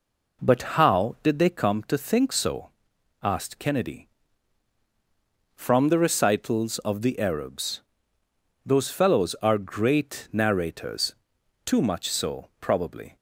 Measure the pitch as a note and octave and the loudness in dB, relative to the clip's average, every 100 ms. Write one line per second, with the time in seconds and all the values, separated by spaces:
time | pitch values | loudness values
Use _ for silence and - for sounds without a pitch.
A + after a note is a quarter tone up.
0 | _ _ _ _ B2+ B2 - - D3+ F#2 | _ _ _ _ 2 2 2 4 4 4
1 | A2 - D#3 D3 F3 - G#2+ G#2 - C#3+ | 0 0 -2 2 0 2 0 0 -2 -4
2 | - A3+ C4 - - C2 - _ _ _ | 0 0 2 0 -2 -4 -10 _ _ _
3 | _ _ G2+ F#2 - - D3+ C#3+ F2+ C2 | _ _ -4 -4 -6 -6 -2 -2 -4 -10
4 | - _ _ _ _ _ _ _ _ _ | -20 _ _ _ _ _ _ _ _ _
5 | _ _ _ _ _ _ - B2 D3 E3 | _ _ _ _ _ _ 2 2 4 2
6 | E3 - G#2+ G#2 - A2+ A2+ - G#2+ G#2 | 2 2 2 2 0 -2 -2 -4 -4 -2
7 | B2 B2+ G2+ D2+ C2 - - - _ _ | -2 -2 -2 -2 -6 -8 -8 -8 _ _
8 | _ _ _ _ _ _ - C3+ C3 - | _ _ _ _ _ _ 0 0 0 0
9 | F#3+ C3 F2 - A2 G#2+ F#2 - A2+ D3 | 2 4 0 0 0 0 -2 -2 2 2
10 | C#3+ - - G#2+ G#2+ G2 E2 - B1+ G#1+ | -2 -14 -6 0 2 2 -2 -6 -12 -6
11 | - _ _ _ _ _ - B3 A#2+ E2+ | -6 _ _ _ _ _ -2 0 2 -2
12 | - - D#2+ C2+ - _ - G2 E2 A1+ | -6 -4 -4 -6 -14 _ -2 0 -2 -8
13 | G#1 _ | -16 _